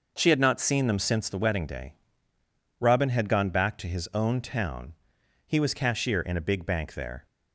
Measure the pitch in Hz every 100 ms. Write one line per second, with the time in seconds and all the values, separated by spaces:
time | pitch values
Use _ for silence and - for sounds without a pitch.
0 | _ - 175 143 135 127 - 139 131 101
1 | - 113 - 95 110 101 73 64 67 -
2 | _ _ _ _ _ _ _ _ 120 123
3 | 135 123 104 107 98 92 101 - 90 87
4 | 82 107 110 127 - 117 87 62 65 -
5 | _ _ _ _ _ 156 147 - 127 113
6 | - 98 - 87 80 101 85 87 76 -
7 | 62 62 _ _ _